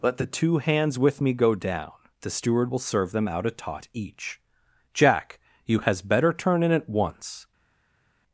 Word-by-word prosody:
Let 125 0 0
the 130 - -2
two 160 +6 0
hands 150 -2 +1
with 140 +2 +2
me 135 -2 +2
go 115 -2 +3
down; 95 -4 -5 0.3
the - - -7
steward 120 +1 0
will 130 - -2
serve 95 -6 -2
them 110 -1 -1
out - - -4
a - - +1
tot 115 - -11
each. 105 -5 -9 0.5
Jack, - - +4 0.3
you 110 -2 +2
has 95 -2 0
better 165 +11 +3
turn 175 +1 +1
in 170 0 +3
at 160 -2 0
once." 105 -5 -4
125 Hz, 180 wpm, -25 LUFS, 110-150 Hz, 0.5 s, Jack